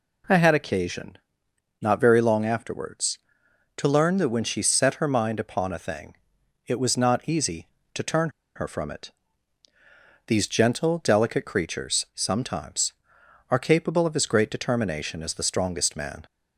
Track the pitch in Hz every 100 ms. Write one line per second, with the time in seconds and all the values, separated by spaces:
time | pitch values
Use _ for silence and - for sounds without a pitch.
0 | _ _ - 185 165 151 - 98 90 -
1 | - 92 _ _ _ _ _ _ 107 98
2 | 120 117 117 107 110 113 - - - -
3 | - - _ _ _ _ _ - 147 143
4 | 165 190 147 117 107 - - - 131 -
5 | 151 131 110 110 107 - 92 82 - 78
6 | 85 - _ _ _ _ - 120 123 127
7 | 123 123 - 160 - 82 - _ _ -
8 | - 160 165 - _ - 80 - 73 -
9 | - _ _ _ _ _ _ _ _ -
10 | - _ - 110 - - 113 117 165 165
11 | - 107 113 143 - 98 80 - 65 -
12 | - - - 101 127 82 71 - - _
13 | _ _ _ - _ 127 - 160 165 165
14 | 170 151 - 107 107 - - 120 104 76
15 | 73 82 82 - - - 92 82 - -
16 | 71 67 78 _ _